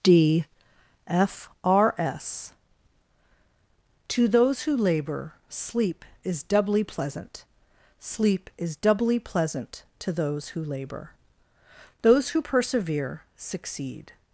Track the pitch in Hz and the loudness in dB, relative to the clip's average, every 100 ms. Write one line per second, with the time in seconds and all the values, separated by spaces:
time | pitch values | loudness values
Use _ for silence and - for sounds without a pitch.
0 | - 170 156 160 - _ _ _ _ _ | 8 8 6 2 -2 _ _ _ _ _
1 | - 175 196 - - _ 185 190 220 - | -4 0 0 -2 -20 _ 2 4 4 0
2 | 160 143 - - - _ _ _ _ _ | -4 -4 -12 -14 -16 _ _ _ _ _
3 | _ _ _ _ _ _ _ _ _ _ | _ _ _ _ _ _ _ _ _ _
4 | - - 240 233 254 269 - 277 196 160 | -6 0 4 4 4 2 -2 0 2 0
5 | 147 139 147 _ _ - - 233 208 - | -2 -8 -10 _ _ -14 -6 -2 -2 -4
6 | - - 190 160 - 208 202 208 208 - | -16 -10 -6 -6 0 0 2 0 0 -4
7 | 143 - - - _ _ _ _ _ _ | -6 -6 -14 -20 _ _ _ _ _ _
8 | - - 214 190 - - 170 151 208 208 | -14 0 2 2 -4 -8 -8 0 0 2
9 | 233 240 - 180 160 139 110 - _ _ | 0 -2 -2 -2 -2 -4 -10 -16 _ _
10 | - 165 147 147 - 165 156 135 135 139 | -6 -2 -4 -4 -8 -10 -8 -8 -8 -12
11 | 156 _ _ _ _ _ _ - - _ | -14 _ _ _ _ _ _ -20 -20 _
12 | 226 262 - 320 - 254 - 254 170 147 | 6 6 4 -4 0 -2 0 -2 -2 -4
13 | 139 151 _ _ - 170 - - 135 110 | -4 -8 _ _ -12 -10 -10 -10 -10 -10
14 | - _ _ | -18 _ _